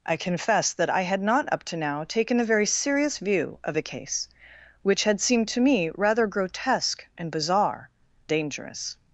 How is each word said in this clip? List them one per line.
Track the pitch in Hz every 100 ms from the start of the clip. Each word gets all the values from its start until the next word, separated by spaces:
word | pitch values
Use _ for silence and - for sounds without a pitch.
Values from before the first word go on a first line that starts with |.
I | - 165
confess | 185 175 - 202 156
that | - 170
I | -
had | 180 196
not | 202 254 -
up | 147
to | - 170
now | 151 147
taken | 160 226 226 240
a |
very | 226 214
serious | 208 - 285 285 294 -
view | 180 190 127 -
of | -
the | 156
case, | - 135 - - - _ - - - _
which | 196 196
had | 214 208
seemed | - 240 220
to | 240
me | 254 247 165
rather | - 208 226 220
grotesque | 202 185 - 262 226 - - - -
and | 170
bizarre | 160 160 190 180 113 117 _ _ _ -
dangerous. | 156 151 - - - - - _